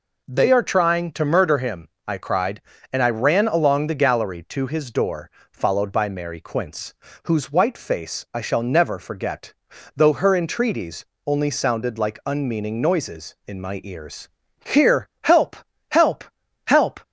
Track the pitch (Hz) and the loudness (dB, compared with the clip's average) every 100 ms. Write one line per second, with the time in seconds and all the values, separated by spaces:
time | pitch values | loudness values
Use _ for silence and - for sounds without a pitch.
0 | _ _ - 127 254 254 - 190 170 170 | _ _ -6 0 4 4 4 2 2 0
1 | 175 - 147 170 175 139 127 87 80 _ | -4 -2 2 4 4 2 0 -6 -12 _
2 | - 98 - 98 92 104 _ _ - 131 | -8 -8 -2 -2 0 -6 _ _ -8 0
3 | 123 110 131 180 220 170 151 143 147 143 | 0 2 2 4 2 2 2 2 0 2
4 | 135 120 104 87 - 139 131 156 131 127 | 2 2 0 -6 -8 -4 -2 -4 -4 -2
5 | 101 78 82 _ _ _ 104 98 101 110 | -2 -4 -12 _ _ _ 0 2 0 0
6 | 104 92 87 85 - 127 80 - - _ | -2 -4 -8 -10 -6 -6 -6 -10 -14 _
7 | - - - 160 135 151 233 - - 92 | -20 -14 -2 -2 0 2 2 -2 -4 -4
8 | 82 - - 120 113 127 120 151 131 95 | -4 -12 -8 -8 -2 -2 0 0 0 -4
9 | - 98 104 78 - _ _ - - - | -10 -6 -6 -6 -14 _ _ -20 -20 2
10 | 151 131 190 185 170 - 240 131 85 82 | 2 4 2 2 -2 -2 -2 -2 -6 -10
11 | - _ - 147 147 135 135 117 123 110 | -18 _ -4 -2 -2 0 -2 0 -4 -2
12 | 110 - - 147 135 110 107 113 147 180 | -4 -2 -6 -4 -2 -2 -4 -2 0 0
13 | - 82 - _ - 95 92 101 98 87 | -4 -12 -16 _ -12 -10 -8 -8 -8 -12
14 | 76 - - _ _ _ - 285 269 143 | -12 -16 -20 _ _ _ 0 2 4 2
15 | - _ - 330 185 - _ _ _ 311 | -2 _ 4 4 4 -6 _ _ _ 2
16 | 277 151 - _ _ _ - 294 175 - | 2 0 -14 _ _ _ 2 4 4 -4
17 | _ | _